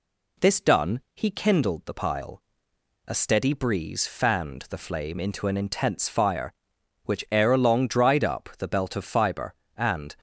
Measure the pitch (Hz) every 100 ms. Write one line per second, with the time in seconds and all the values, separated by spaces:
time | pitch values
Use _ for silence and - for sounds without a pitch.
0 | _ _ _ _ 190 - - 110 78 120
1 | _ - 214 - 220 185 107 80 - -
2 | 87 71 67 - _ _ _ _ _ _
3 | - - - 107 131 147 127 95 82 98
4 | - - 120 98 76 65 - 90 - 82
5 | 76 87 98 - 98 98 101 - 123 90
6 | - - 104 85 64 _ _ _ _ _
7 | - 101 - 107 107 131 123 117 127 120
8 | 123 143 104 62 - - 92 98 95 101
9 | - 117 104 82 55 _ _ - 117 85
10 | 73 -